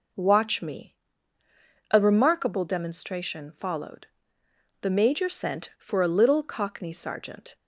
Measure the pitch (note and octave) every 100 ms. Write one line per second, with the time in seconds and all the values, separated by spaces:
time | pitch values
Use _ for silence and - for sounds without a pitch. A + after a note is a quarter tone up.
0 | _ - F#3 G#3 A3 - D#3 C#3 - _
1 | _ _ _ _ _ _ _ _ _ G#2+
2 | G#2 G#3 D#3+ - - F#3 E3+ F3+ E3+ E3+
3 | - F3+ F3 D#3+ D3 - F#3+ D#3+ D#3 -
4 | - _ _ _ _ _ _ _ F#3+ F#3+
5 | A3+ D4 F4+ - D3+ D3 - _ - F#3+
6 | F3 F3 A#3+ D4+ D4+ - G3+ - F3 E3
7 | - - - - - -